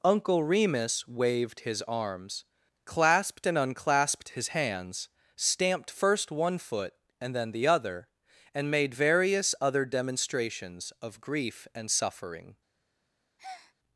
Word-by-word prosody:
Uncle 185 Hz, -2 st, +4 dB
Remus 150 Hz, -, +2 dB
waved 120 Hz, -1 st, -1 dB
his 110 Hz, -3 st, -4 dB
arms, 100 Hz, -4 st, -6 dB, 0.4 s
clasped 165 Hz, +6 st, +3 dB
and 180 Hz, -3 st, +2 dB
unclasped 140 Hz, +1 st, +1 dB
his 125 Hz, -3 st, -4 dB
hands, 95 Hz, -, -3 dB, 0.3 s
stamped 185 Hz, -1 st, +1 dB
first 200 Hz, -1 st, +1 dB
one 170 Hz, +4 st, -1 dB
foot 170 Hz, -, -6 dB, 0.2 s
and 125 Hz, +1 st, -7 dB
then 115 Hz, -2 st, -3 dB
the 115 Hz, +1 st, -1 dB
other, 120 Hz, -, +1 dB, 0.4 s
and 145 Hz, +1 st, -3 dB
made 145 Hz, -4 st, +2 dB
various 185 Hz, +8 st, +4 dB
other 140 Hz, 0 st, +2 dB
demonstrations 120 Hz, -8 st, -3 dB
of 110 Hz, -2 st, -12 dB
grief 135 Hz, -4 st, -5 dB
and 110 Hz, -2 st, -6 dB
suffering. -, -, -2 dB
135 Hz, 115 wpm, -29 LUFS, 115-170 Hz, 0.4 s, Uncle